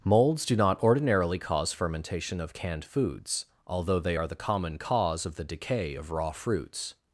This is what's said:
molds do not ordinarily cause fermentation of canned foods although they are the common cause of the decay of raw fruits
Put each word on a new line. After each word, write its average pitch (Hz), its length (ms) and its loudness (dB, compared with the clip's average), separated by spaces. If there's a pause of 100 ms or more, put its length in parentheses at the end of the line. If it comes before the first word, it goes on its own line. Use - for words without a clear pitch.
molds 123 440 4
do 127 80 4
not 98 260 4
ordinarily 110 560 4
cause 82 360 -2
fermentation 82 680 -4
of 80 140 -8
canned 85 320 -6
foods - 640 -4 (200)
although 90 320 2
they 85 160 0
are 82 140 0
the 78 80 -8
common 87 420 -2
cause 87 480 0
of 82 120 -6
the 85 60 -8
decay 82 520 -4
of 78 180 -10
raw 80 200 -2
fruits - 640 -6 (180)